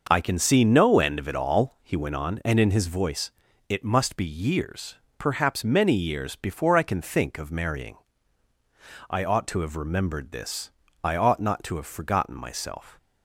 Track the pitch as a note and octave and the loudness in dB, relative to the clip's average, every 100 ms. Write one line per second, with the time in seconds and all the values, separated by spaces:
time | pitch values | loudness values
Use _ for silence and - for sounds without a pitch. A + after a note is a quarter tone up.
0 | - F2 - F2+ - C3+ A2+ B2+ A3+ E3+ | 2 2 2 -2 4 6 8 6 8 6
1 | D2 D2 C#2+ C2+ C2 E2 C3 _ _ E2+ | 4 0 -4 -4 2 2 2 _ _ -4
2 | D2 C#2+ D2+ G#2+ A#2 A2+ G#2+ G#2+ F2 F2+ | -2 -4 -4 -4 2 4 4 4 0 -2
3 | F2+ C#2+ - _ _ _ _ G2+ G#2 B2 | -2 -4 -10 _ _ _ _ -6 2 2
4 | - - F2 D2+ G#2+ F3 - - - - | 2 -4 -6 -2 -2 -2 -4 -10 -16 -18
5 | _ _ D3 C3 C#3+ - A2 D#3+ G#3 G#2+ | _ _ -4 0 -2 0 0 2 4 2
6 | E2+ D2 C2+ - G2+ - D#3+ E3+ D#3+ F#2 | 0 -4 -8 -6 -8 -2 2 2 2 -4
7 | - E3 D#2+ - D2 E2 E2+ D2 A1+ - | -2 -2 -2 -6 -8 -4 -4 -6 -10 -16
8 | _ _ _ _ _ _ _ _ - - | _ _ _ _ _ _ _ _ -20 -20
9 | - F#2 F#2 G#2+ - G2 D#2+ D#2 D2+ F#2 | -6 -4 0 -2 0 -4 -4 -4 -2 -2
10 | F#2+ D2+ C2 B1 - - - _ _ _ | 0 -4 -8 -12 -10 -10 -12 _ _ _
11 | D#2+ E2+ A#2 A2+ G#2+ - - E2 C#2+ - | -4 2 2 2 -2 -4 -6 -8 -8 -12
12 | D#2+ G2 - B1+ B1 - - - - _ | -2 0 0 -8 -10 -10 -10 -12 -18 _
13 | _ _ | _ _